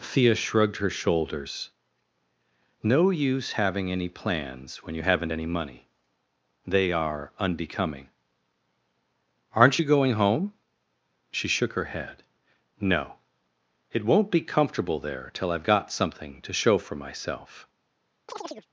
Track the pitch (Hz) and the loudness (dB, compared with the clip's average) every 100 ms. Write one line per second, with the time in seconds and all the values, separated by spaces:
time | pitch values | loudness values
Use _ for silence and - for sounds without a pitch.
0 | - 135 120 107 - 110 107 - 98 - | 0 4 6 4 2 4 2 2 -4 0
1 | - 85 78 76 69 - - _ _ _ | 2 2 0 -6 -8 -12 -14 _ _ _
2 | _ _ _ _ _ _ _ _ 107 135 | _ _ _ _ _ _ _ _ 2 4
3 | 190 170 139 131 - - 101 92 95 92 | 4 2 0 -2 -4 -2 0 0 -2 -2
4 | 90 - - 85 69 65 67 - - 80 | -4 -4 -2 -2 -4 -10 -16 -14 -8 -2
5 | 82 87 82 80 82 87 73 64 _ _ | 0 2 0 -4 -4 -4 -6 -12 _ _
6 | _ _ _ _ _ _ - 95 92 85 | _ _ _ _ _ _ 0 2 2 0
7 | 78 76 71 - 95 80 80 - 85 69 | -2 -4 -8 -4 -2 -2 -6 -2 -4 -4
8 | 69 _ _ _ _ _ _ _ _ _ | -16 _ _ _ _ _ _ _ _ _
9 | _ _ _ _ _ 113 127 139 143 147 | _ _ _ _ _ 6 6 6 2 4
10 | 131 110 101 120 202 _ _ _ _ _ | 4 4 4 2 -2 _ _ _ _ _
11 | _ _ _ - 87 - 120 - 85 85 | _ _ _ -6 -2 0 0 -2 -4 -8
12 | 69 - _ _ _ _ _ _ 98 82 | -8 -14 _ _ _ _ _ _ 0 0
13 | 69 - _ _ _ _ _ _ _ - | -2 -14 _ _ _ _ _ _ _ -4
14 | 104 175 214 170 156 - 147 - 87 78 | 4 4 4 0 0 0 2 0 -2 -2
15 | 73 65 65 - 92 85 - 104 - - | -4 -8 -10 -6 -2 -2 2 2 2 -4
16 | 87 - 76 69 - 95 120 98 - 76 | -4 -4 -16 -14 -8 0 2 2 0 -12
17 | 69 - - 71 - - - _ _ _ | -10 -10 -8 -8 -12 -20 -20 _ _ _
18 | _ _ - 403 320 240 _ | _ _ -16 -14 -14 -16 _